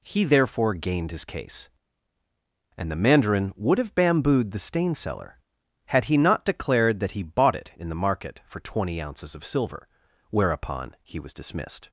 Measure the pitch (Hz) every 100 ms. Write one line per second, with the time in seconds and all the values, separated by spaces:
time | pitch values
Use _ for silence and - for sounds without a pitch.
0 | - 202 180 139 127 - 113 90 90 90
1 | 82 82 - 80 53 - - _ _ _
2 | _ _ _ _ _ _ _ - 82 80
3 | 110 147 107 101 98 92 107 190 233 -
4 | 180 165 139 139 107 101 - 165 175 156
5 | - 52 50 - _ _ _ _ - 131
6 | 113 147 160 180 - - - 123 113 101
7 | 98 101 82 - 135 - - - 85 82
8 | 98 95 78 - _ 90 - 110 92 82
9 | 73 73 78 73 - 139 120 - _ _
10 | _ _ _ 104 92 76 - 67 62 -
11 | _ 82 69 - - - - - -